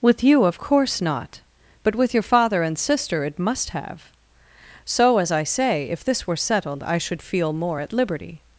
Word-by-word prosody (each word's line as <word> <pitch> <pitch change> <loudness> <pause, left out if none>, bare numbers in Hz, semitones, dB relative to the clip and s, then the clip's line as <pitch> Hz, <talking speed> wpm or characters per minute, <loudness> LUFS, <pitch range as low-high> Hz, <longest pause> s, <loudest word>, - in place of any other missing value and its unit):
"With 240 0 +4
you, 275 -2 +7
of 175 -1 +1
course 280 -2 +1
not; - - -4 0.4
but 215 0 +1
with 255 0 +1
your 230 -2 +2
father 230 -6 +3
and 160 -1 -3
sister 270 - 0
it 145 +1 -6
must 220 +8 -2
have. - - -10 0.7
So, 240 -2 +4
as 180 -2 -1
I 155 -1 +1
say, 220 - 0
if 170 - -6
this 260 -2 -1
were 175 - -2
settled, 155 - -2
I 170 +4 -1
should 170 -1 -5
feel 170 -5 -2
more 160 -2 -4
at 145 - -8
liberty." 170 - -3
185 Hz, 195 wpm, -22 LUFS, 160-245 Hz, 0.7 s, you